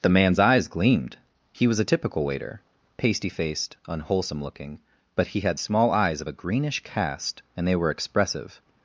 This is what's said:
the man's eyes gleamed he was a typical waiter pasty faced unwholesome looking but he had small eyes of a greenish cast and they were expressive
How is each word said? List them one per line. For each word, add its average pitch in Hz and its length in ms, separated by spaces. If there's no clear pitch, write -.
the 101 80
man's 92 300
eyes 107 280
gleamed 85 500
he - 160
was 113 120
a 107 60
typical 98 400
waiter 67 380
pasty 107 320
faced - 480
unwholesome 82 560
looking 71 360
but 92 120
he 101 140
had 87 180
small 110 340
eyes 85 300
of 73 80
a 73 80
greenish 131 500
cast - 580
and 87 100
they 92 100
were 85 140
expressive - 680